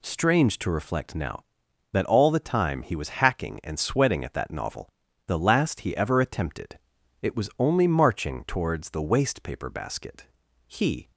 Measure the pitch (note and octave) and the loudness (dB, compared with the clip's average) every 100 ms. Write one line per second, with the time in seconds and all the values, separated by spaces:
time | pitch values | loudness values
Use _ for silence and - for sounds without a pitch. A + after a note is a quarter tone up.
0 | - - E3 E3+ B2+ - - D#2+ - E2 | -12 0 4 6 4 2 -2 -2 -2 -6
1 | - D#2+ C2+ G1+ _ _ _ _ _ G2+ | -4 -6 -6 -6 _ _ _ _ _ -2
2 | - A#2 D3+ D#3 - A#2 E2 C2+ - E2 | 4 6 6 2 -2 -2 0 -2 -6 -6
3 | D2+ - C3 - - G#2 - D#3 - C3 | -6 2 2 2 -10 -10 -10 -6 -4 2
4 | C3+ D#2 B1+ - - D2+ A1 A1 - _ | 2 2 -4 -6 -6 -6 -6 -8 -16 _
5 | _ _ - E2+ F#2 B2 D#3 - F#2 - | _ _ -4 0 4 2 2 -4 -6 -2
6 | G#2 B2+ B2+ - E2+ - - - _ _ | 0 2 0 -2 -4 -6 -16 -18 _ _
7 | _ _ A2 A#2 G2+ - C3 F3+ F3+ D#3+ | _ _ -4 -4 -6 0 2 4 4 6
8 | D3 - D2+ B1+ - F#2 E2 E2 - D#2+ | 4 2 -6 -6 -6 -4 -2 -4 -6 -6
9 | D#2 A#2+ C3+ - - C2 B1+ - - - | 0 2 0 -6 -12 -10 -10 -10 -10 -12
10 | - - - _ _ _ _ - F#3 D2 | -14 -18 -20 _ _ _ _ -4 -2 -2
11 | - | -10